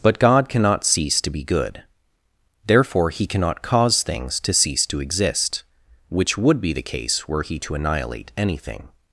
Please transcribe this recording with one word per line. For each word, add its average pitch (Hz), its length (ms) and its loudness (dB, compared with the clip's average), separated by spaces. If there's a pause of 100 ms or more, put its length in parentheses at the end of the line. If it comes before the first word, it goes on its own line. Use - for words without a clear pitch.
But 107 180 4
God 131 300 4
cannot 104 340 2
cease - 380 0
to - 80 -4
be 73 140 -6
good. 65 400 -2 (800)
Therefore 107 440 4
He 95 180 -2
cannot 90 340 -2
cause 117 420 2
things 64 380 -6
to 98 120 -2
cease - 340 0
to 73 120 -6
exist; 85 640 -2 (460)
which 90 280 0
would 127 240 4
be 85 120 -2
the 65 100 -4
case - 440 -6
were 76 160 -2
He 80 180 -6
to - 140 -6
annihilate 71 640 -4
anything. 78 520 -4 (240)